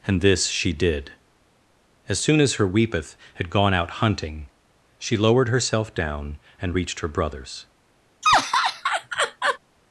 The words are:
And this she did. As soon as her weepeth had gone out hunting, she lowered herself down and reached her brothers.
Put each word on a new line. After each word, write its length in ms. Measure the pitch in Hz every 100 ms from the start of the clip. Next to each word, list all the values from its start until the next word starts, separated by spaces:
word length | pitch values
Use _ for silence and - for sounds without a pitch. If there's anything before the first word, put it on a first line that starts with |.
| -
And 140 | 95
this 260 | 98 90 -
she 260 | - 95
did. 380 | 76 87 73 69 - _ _ _ _ _ _ _ _ -
As 100 | 98
soon 220 | - 151
as 140 | 139
her 120 | - 98
weepeth 480 | 101 113 82 - - -
had 140 | - 87
gone 240 | 101 101
out 180 | 90 85
hunting, 580 | - 113 95 78 78 73 _ _ _ _ _
she 200 | - 107
lowered 320 | 110 123 117
herself 440 | 123 - 110 104
down 440 | - 80 73 73 73 _ _
and 160 | 92
reached 240 | 92 85 -
her 100 | 85
brothers. 580 | 76 78 67 67 - - _ _ _ _ _ 1077 - - 1047 - - - - - - 554 - 554 453 _ _ _